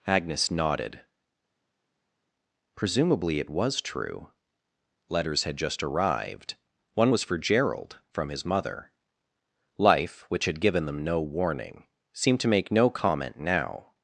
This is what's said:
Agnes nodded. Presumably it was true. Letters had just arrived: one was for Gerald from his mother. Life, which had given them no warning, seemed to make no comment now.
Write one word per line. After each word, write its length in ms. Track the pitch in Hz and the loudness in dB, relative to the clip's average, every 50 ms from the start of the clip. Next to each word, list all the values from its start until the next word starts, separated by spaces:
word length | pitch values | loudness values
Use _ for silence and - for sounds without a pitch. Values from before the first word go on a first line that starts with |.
| _ | _
Agnes 420 | - 95 95 85 82 76 - - - | 2 2 2 2 0 -4 -4 -4 -2
nodded. 520 | 87 82 80 78 73 - 58 52 - - _ _ _ _ _ _ _ _ _ _ _ _ _ _ _ _ _ _ _ _ _ _ _ _ _ _ _ _ _ _ _ _ _ _ _ | 0 0 0 0 0 -2 -4 -8 -10 -16 _ _ _ _ _ _ _ _ _ _ _ _ _ _ _ _ _ _ _ _ _ _ _ _ _ _ _ _ _ _ _ _ _ _ _
Presumably 640 | - 107 98 92 117 156 180 156 95 87 85 78 73 | -4 -2 0 2 2 4 4 2 2 2 0 0 -2
it 100 | 69 - | -2 -2
was 320 | 73 82 110 135 135 - | -2 -2 -2 -2 -2 -4
true. 460 | - - - 64 50 50 50 - - - _ _ _ _ _ _ _ _ _ _ _ _ _ _ _ _ | -8 -6 -6 -6 -6 -6 -8 -12 -14 -18 _ _ _ _ _ _ _ _ _ _ _ _ _ _ _ _
Letters 340 | 85 85 80 80 76 - - | -2 -2 0 0 -2 -2 -4
had 140 | 82 71 69 | -4 -4 -4
just 260 | 78 73 - - 78 | -4 -4 -4 -4 -6
arrived: 680 | 71 67 82 95 92 69 55 50 50 50 - - - - _ _ _ _ _ _ _ _ | -2 0 0 0 0 0 -2 -4 -10 -12 -14 -14 -18 -18 _ _ _ _ _ _ _ _
one 160 | 107 113 127 | 4 4 4
was 140 | 123 107 | 4 2
for 160 | - - 90 82 | 0 -2 -4 -4
Gerald 600 | 78 - 101 120 139 101 - - - - - - _ _ | 2 2 2 4 2 0 -4 -6 -10 -14 -18 -20 _ _
from 160 | _ - 76 71 | _ -6 -4 -4
his 160 | 73 69 - | -6 -8 -2
mother. 460 | 85 95 98 82 55 50 - - _ _ _ _ _ _ _ _ _ _ _ _ _ _ _ _ _ _ - | 0 0 0 0 -2 -10 -10 -14 _ _ _ _ _ _ _ _ _ _ _ _ _ _ _ _ _ _ 4
Life, 480 | 101 104 87 71 78 85 - - - _ | 6 6 6 6 2 -4 -8 -18 -6 _
which 160 | 87 87 - | -2 -2 0
had 160 | 95 80 78 | -2 -2 2
given 240 | 92 104 87 87 78 | 2 2 2 2 -2
them 180 | 73 71 73 | -2 -4 -4
no 200 | 76 80 85 82 | -2 -2 0 -2
warning, 600 | 78 76 71 85 90 85 76 64 - - - - - _ _ _ _ _ | -2 -4 -4 -2 -2 -2 -2 -4 -8 -12 -14 -20 -20 _ _ _ _ _
seemed 280 | _ - - 131 127 123 | _ 0 2 2 2 4
to 80 | - 120 | 2 2
make 220 | 107 98 90 - | 2 2 2 2
no 200 | 104 110 120 123 | 4 4 4 4
comment 480 | - - - 98 80 71 67 62 - - | 2 0 0 0 0 0 -4 -8 -8 -6
now. 480 | 73 87 92 82 65 50 50 50 - _ _ _ | -2 0 0 0 0 -2 -8 -12 -16 _ _ _